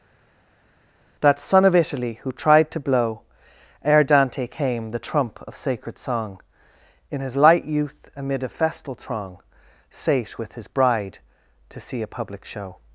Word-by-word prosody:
That 145 -1 +4
son 190 +6 +7
of 190 -2 +6
Italy 125 -9 +1
who 135 - -5
tried 155 +4 +4
to 165 - -5
blow, 120 -5 -1 0.6
Ere 150 +1 +5
Dante 135 -3 +3
came, 120 -5 -4
the 120 - -5
trump 140 -8 -2
of - - -13
sacred 130 -7 -4
song, 110 -6 -4 0.7
In 140 - -5
his 135 -1 -5
light 155 +4 +7
youth 150 -2 -5
amid 135 -1 -4
a - - -4
festal 160 -3 -2
throng 105 -7 -8 0.5
Sate 120 -4 0
with 115 -2 -9
his 115 -3 -7
bride 115 -8 0 0.5
to - - -10
see - - 0
a - - -5
public - - -9
show. 95 -2 -8
130 Hz, 155 wpm, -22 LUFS, 115-150 Hz, 0.7 s, son